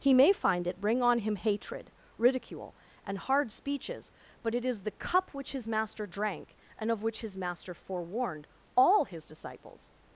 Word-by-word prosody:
He 275 Hz, -1 st, +6 dB
may 270 Hz, +10 st, +9 dB
find 180 Hz, -, +1 dB
it 180 Hz, +2 st, -3 dB
bring 230 Hz, +5 st, +2 dB
on 240 Hz, 0 st, +5 dB
him 215 Hz, -1 st, -1 dB
hatred, 205 Hz, +1 st, -2 dB, 0.3 s
ridicule, 250 Hz, +2 st, +1 dB, 0.3 s
and 195 Hz, -1 st, -4 dB
hard 270 Hz, 0 st, +2 dB
speeches; 280 Hz, -, -4 dB, 0.3 s
but 230 Hz, -1 st, -1 dB
it 245 Hz, +1 st, -1 dB
is 245 Hz, -5 st, 0 dB
the 210 Hz, -, -2 dB
cup 365 Hz, -, 0 dB
which 275 Hz, -1 st, -5 dB
his 260 Hz, -5 st, -4 dB
Master 220 Hz, -1 st, -1 dB
drank, 200 Hz, -1 st, -4 dB, 0.2 s
and 220 Hz, 0 st, -2 dB
of 225 Hz, -2 st, 0 dB
which 225 Hz, 0 st, -1 dB
his 210 Hz, -4 st, -5 dB
Master 180 Hz, -1 st, -5 dB
forewarned 175 Hz, -3 st, -4 dB, 0.3 s
all 300 Hz, +7 st, +7 dB
His 165 Hz, -7 st, -9 dB
disciples. 155 Hz, -, -8 dB
220 Hz, 175 wpm, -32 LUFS, 195-255 Hz, 0.3 s, may